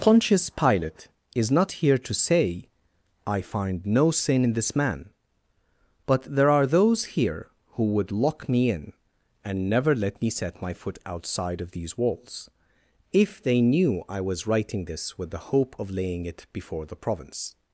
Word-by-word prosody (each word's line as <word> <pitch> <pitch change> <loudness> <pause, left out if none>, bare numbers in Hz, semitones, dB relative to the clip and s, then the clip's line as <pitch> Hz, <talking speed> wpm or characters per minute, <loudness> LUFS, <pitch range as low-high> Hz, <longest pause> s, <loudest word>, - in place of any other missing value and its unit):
Pontius 220 -4 +6
Pilate 95 - 0 0.3
is 115 -1 +1
not 175 +7 +4
here 140 -5 +3
to - - -10
say, 110 - +2 0.6
"I 100 -1 -1
find 95 -3 -5
no 130 +10 +4
sin 145 -5 +3
in 120 -2 +3
this 115 -1 0
man," 145 - -1 1.0
but 130 0 +3
there 140 +1 +3
are 145 -1 +5
those 215 - +3
here - - -1 0.2
who 115 - -2
would 105 -2 -1
lock 145 +9 -1
me 125 -1 +3
in, 80 -9 -7 0.5
and 95 0 -3
never 125 +6 +4
let 100 -3 -3
me 115 - +1
set 90 -6 -5
my 90 -2 -6
foot - - -9
outside 90 +1 -5
of 85 - -12
these 85 -3 -9
walls, 120 0 -4 0.6
if 200 +1 +3
they 125 -2 +3
knew 155 +10 +3
I 95 0 -6
was 95 0 -3
writing 110 -4 -1
this 80 -1 -7
with - - -8
the - - -11
hope 135 -1 +2
of 100 -2 -7
laying 90 -2 -4
it 85 - -11
before 80 -1 -8
the - - -13
Province. - - -6
115 Hz, 175 wpm, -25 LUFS, 95-140 Hz, 1.0 s, Pontius